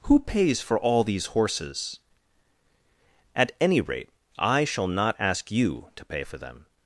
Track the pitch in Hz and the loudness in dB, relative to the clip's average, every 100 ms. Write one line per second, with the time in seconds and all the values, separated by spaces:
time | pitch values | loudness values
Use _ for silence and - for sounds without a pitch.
0 | - 285 - 214 180 120 - 117 120 120 | 6 4 4 0 2 0 0 0 2 2
1 | 107 98 - 113 107 - 73 69 - - | 2 -2 -2 0 0 -2 -8 -10 -10 -12
2 | _ _ _ _ _ _ _ _ _ _ | _ _ _ _ _ _ _ _ _ _
3 | _ _ _ - 127 - 175 160 80 62 | _ _ _ 0 0 2 2 2 0 -8
4 | - _ _ - 104 139 147 - 95 90 | -10 _ _ -2 0 2 0 -2 -2 0
5 | 107 - 98 90 - 107 113 62 - - | -2 0 -2 -2 -2 0 0 -2 -12 -20
6 | - 73 67 73 64 62 - _ | -10 -8 -8 -12 -14 -16 -20 _